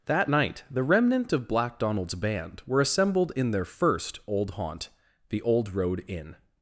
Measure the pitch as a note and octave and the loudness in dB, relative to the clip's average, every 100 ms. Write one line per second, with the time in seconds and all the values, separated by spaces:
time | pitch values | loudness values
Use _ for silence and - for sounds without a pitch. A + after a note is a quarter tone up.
0 | - D#3 G3 D3 G#2+ - - B2+ C3 G3 | 0 0 2 2 0 -4 -6 -4 4 4
1 | A#3+ B3+ B3 D3 A#2 A2 A#2+ - A2 G#2 | 4 2 0 -2 2 0 0 -2 0 0
2 | F2+ F#2 G#2 G#2 E2 - - C3 C#3 - | -2 -4 -2 -2 -6 -14 -2 2 2 2
3 | G3 F#3 F3 - B2 G#2 F2 - F3 F2+ | 2 2 0 0 0 0 -2 0 2 2
4 | - - - G2+ G2+ G2+ E2 E2 - _ | -4 -10 -4 -2 -2 -4 -6 -6 -12 _
5 | _ _ _ G#2 A#2+ A#2 G#2+ F#2+ F2+ F#2 | _ _ _ -2 2 2 2 0 0 -2
6 | - F2 D#2 D#2 _ _ | -6 -10 -10 -18 _ _